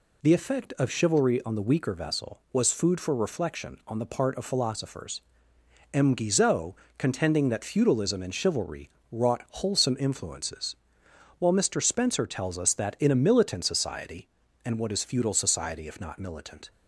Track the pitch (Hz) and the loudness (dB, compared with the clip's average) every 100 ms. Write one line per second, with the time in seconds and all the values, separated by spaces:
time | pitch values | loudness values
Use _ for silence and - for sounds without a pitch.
0 | _ _ 151 170 - 269 - - 131 - | _ _ 4 4 2 -6 -6 -4 -2 2
1 | 170 160 131 123 113 107 104 160 - 85 | 4 4 4 2 -2 -2 2 2 0 -6
2 | 78 - - - _ 127 120 - 170 180 | -6 -6 -8 -18 _ 0 0 2 2 2
3 | - 131 104 - 170 - - - - 110 | 0 0 -2 -2 -6 -6 -14 -16 -8 -6
4 | 113 - 131 131 - 131 117 110 - - | -6 0 0 -2 -4 -2 -2 -4 -10 -14
5 | - - _ _ _ _ _ _ _ 139 | -12 -14 _ _ _ _ _ _ _ 2
6 | 143 120 110 101 233 123 82 - _ - | 4 4 2 4 4 2 -2 -12 _ -2
7 | 135 - 160 156 135 110 - 196 233 120 | -2 2 2 4 2 0 -2 2 4 2
8 | 101 98 92 - 190 143 90 73 71 _ | 0 -4 -6 -2 0 0 -4 -10 -14 _
9 | _ 113 120 120 - - 190 202 - 127 | _ 0 2 0 -6 -6 -2 2 2 2
10 | 139 131 87 67 - - - - _ _ | 0 -2 -8 -10 -10 -8 -10 -10 _ _
11 | _ - - _ 180 190 180 151 - - | _ -20 -20 _ 2 4 2 0 0 0
12 | 247 - 110 - 92 87 92 - 101 - | 0 0 -4 -4 -6 -2 -2 0 -4 2
13 | 143 131 156 247 - 92 - - - 65 | 4 6 6 6 4 0 -2 -2 -4 -6
14 | - 85 - _ _ _ 123 113 113 101 | -10 -14 -14 _ _ _ -6 -4 -2 -4
15 | - 123 110 95 98 - 80 80 78 - | -2 0 2 2 0 0 -4 -6 -10 -10
16 | 80 - 98 78 - 76 - _ | -12 -8 -10 -10 -14 -18 -20 _